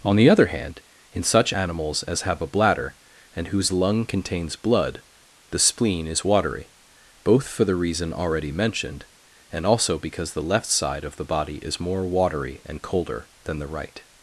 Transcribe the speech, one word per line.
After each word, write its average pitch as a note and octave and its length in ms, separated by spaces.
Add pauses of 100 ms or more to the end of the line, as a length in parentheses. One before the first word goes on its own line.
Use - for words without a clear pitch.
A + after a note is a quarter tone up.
On G2+ 120
the A2+ 140
other G#2+ 180
hand - 340 (320)
in F2+ 100
such - 300
animals E2 520
as F2 180
have E2+ 220
a D#2+ 40
bladder, G2 480 (400)
and E2+ 120
whose F#2+ 260
lung G2+ 320
contains F2 520
blood, F#2+ 440 (480)
the D#2+ 100
spleen F2+ 480
is D#2+ 160
watery, F2+ 460 (560)
both B2 220
for - 180
the F#2 100
reason E2+ 380
already D#2+ 380
mentioned, D2+ 560 (440)
and E2+ 140
also G2+ 320
because D#2 380
the D2+ 80
left F#2+ 240
side D2 380
of - 120
the - 80
body D2+ 320
is - 240
more F#2 260
watery E2 580
and D2+ 180
colder C#2+ 460 (160)
than D#2+ 140
the D2 80
right. D2+ 360 (200)